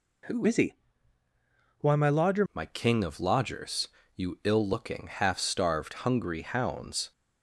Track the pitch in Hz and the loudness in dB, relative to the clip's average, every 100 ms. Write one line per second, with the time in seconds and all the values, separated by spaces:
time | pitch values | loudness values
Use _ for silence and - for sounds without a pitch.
0 | _ _ - - 185 226 90 _ _ _ | _ _ -8 0 2 4 0 _ _ _
1 | _ _ _ _ _ _ _ _ 147 147 | _ _ _ _ _ _ _ _ 2 4
2 | 147 147 175 196 196 - 80 - 117 117 | 4 4 2 2 0 -2 -8 0 2 2
3 | 87 - 87 123 117 - - - - _ | 0 -2 2 2 2 -6 -8 -6 -6 _
4 | _ - 90 - 104 110 101 113 - - | _ -6 -6 -2 2 2 2 -2 -4 -10
5 | 87 - 98 90 - - 87 80 73 - | -10 0 0 0 -4 0 0 0 -4 -4
6 | 123 127 87 80 - 123 110 - - - | 0 0 -2 -6 -4 -2 -2 -4 -8 -8
7 | - _ _ _ | -8 _ _ _